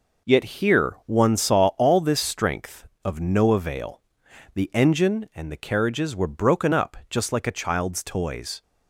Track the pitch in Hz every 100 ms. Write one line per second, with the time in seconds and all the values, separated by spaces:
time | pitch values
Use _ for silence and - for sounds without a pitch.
0 | _ _ - 127 - - 202 147 69 -
1 | - 113 113 110 - 101 95 - 127 180
2 | 151 147 - - 104 64 - - - _
3 | 95 78 87 101 110 107 82 67 58 60
4 | _ _ _ - - - 98 113 139 156
5 | 190 214 214 - 80 73 - 104 117 120
6 | 160 104 90 73 110 175 160 151 - -
7 | - - - 120 - - - 87 92 90
8 | - 95 85 60 58 - _ _